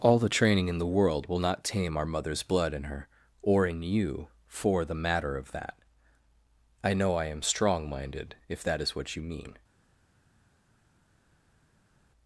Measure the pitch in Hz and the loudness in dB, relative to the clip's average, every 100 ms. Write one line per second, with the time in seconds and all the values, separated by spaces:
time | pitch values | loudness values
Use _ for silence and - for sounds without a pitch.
0 | 120 120 113 - 113 98 90 85 87 95 | 8 6 4 4 4 6 2 0 0 4
1 | 95 76 73 87 90 95 - 104 87 78 | 4 2 -2 0 0 -2 -4 -2 -2 -2
2 | 80 78 78 76 - 92 82 73 71 69 | -2 -4 -4 -6 0 0 0 -4 -8 -10
3 | - _ _ _ 104 98 92 82 85 107 | -12 _ _ _ 2 4 2 -2 -2 -2
4 | 87 65 82 _ _ - 110 92 78 80 | -2 -6 -12 _ _ -2 0 0 -2 -2
5 | 82 85 76 69 69 - - - _ _ | 0 0 -2 -6 -8 -10 -10 -14 _ _
6 | _ _ _ _ _ _ _ _ 98 98 | _ _ _ _ _ _ _ _ 0 2
7 | 98 85 80 76 - - 104 87 76 67 | 2 2 -2 -4 -4 2 2 2 -2 -6
8 | 69 69 - - _ 82 - 78 76 - | -8 -10 -12 -16 _ -6 -2 -2 -2 -4
9 | 69 - 80 78 52 - _ _ _ _ | -8 -8 -8 -10 -12 -18 _ _ _ _
10 | _ _ _ _ _ _ _ _ _ _ | _ _ _ _ _ _ _ _ _ _
11 | _ _ _ _ _ _ _ _ _ _ | _ _ _ _ _ _ _ _ _ _
12 | _ _ | _ _